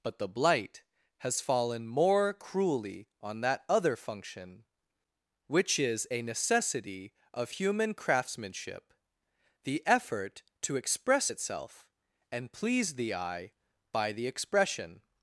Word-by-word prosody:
But - - -6
the - - -3
blight - - +2 0.4
has - - 0
fallen 120 -2 0
more 200 - +4
cruelly 140 - -2
on 105 +2 -8
that 130 +2 +1
other 220 - +4
function, 95 0 -12 0.8
which - - +3
is 110 -2 +1
a 120 -1 -2
necessity 115 - 0 0.2
of 120 0 -4
human 210 +3 0
craftsmanship 115 - -2 0.7
the 140 +4 -2
effort 245 +2 +1 0.2
to - - 0
express 270 +1 +3
itself - - -7 0.4
and 120 0 -7
please 225 - 0
the 120 -3 -3
eye 90 +2 -6 0.4
by 105 -1 +1
the 115 +4 -4
expression. 190 - 0
120 Hz, 120 wpm, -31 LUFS, -, 0.8 s, more